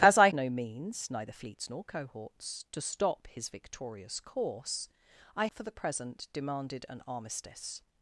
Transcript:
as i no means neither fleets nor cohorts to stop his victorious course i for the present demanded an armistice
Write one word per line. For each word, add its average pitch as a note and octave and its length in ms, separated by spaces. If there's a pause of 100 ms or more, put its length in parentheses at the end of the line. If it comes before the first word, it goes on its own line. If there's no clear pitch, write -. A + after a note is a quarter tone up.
as G3+ 160
i G3+ 140
no C3+ 160
means B2 600
neither A2 220
fleets - 360
nor C#3+ 160
cohorts - 840
to - 100
stop - 460
his - 240
victorious G#2 720
course - 680 (480)
i G#3+ 140
for - 140
the A3 80
present B2 600
demanded C#3 560
an B2+ 200
armistice - 720 (180)